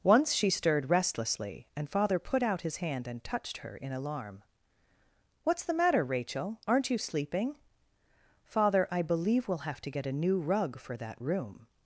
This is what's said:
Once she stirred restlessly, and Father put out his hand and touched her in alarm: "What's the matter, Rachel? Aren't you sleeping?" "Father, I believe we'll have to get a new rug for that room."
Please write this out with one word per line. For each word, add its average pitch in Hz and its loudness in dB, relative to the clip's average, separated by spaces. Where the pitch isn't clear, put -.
Once 247 6
she - 4
stirred 151 2
restlessly, 117 0
and 147 -4
Father 196 0
put 254 0
out 214 0
his 160 -4
hand 135 -4
and 120 -8
touched - -6
her 107 -12
in 135 -8
alarm: 131 -6
"What's 339 0
the 330 -2
matter, 330 4
Rachel? 135 -4
Aren't 254 2
you 247 0
sleeping?" 190 -2
"Father, 202 4
I 180 0
believe 175 2
we'll 156 -4
have 139 -8
to 143 -8
get 139 -4
a 135 -2
new 185 2
rug 156 0
for 123 -8
that 110 -8
room." 131 -4